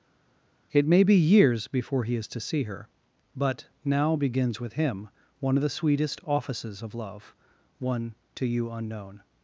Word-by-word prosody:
"It 145 0 +4
may 175 +4 +7
be 205 +1 +6
years 155 - +6
before 130 -1 -2
he 120 +2 -2
is 110 -2 -4
to 120 - -7
see 145 +6 -1
her, 105 -5 -10 0.5
but 135 -1 -2 0.2
now 145 +2 +2
begins 130 -6 0
with 120 -3 -7
him 115 -10 -2 0.3
one 135 -1 +1
of 140 - +3
the 150 - +1
sweetest 150 -1 0
offices 120 -8 -3
of 110 -1 -9
love, 105 -3 -10 0.5
one 120 -3 -3 0.2
to 130 - -2
you 120 -1 -1
unknown. 110 -3 -9
130 Hz, 165 wpm, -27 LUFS, 115-145 Hz, 0.5 s, may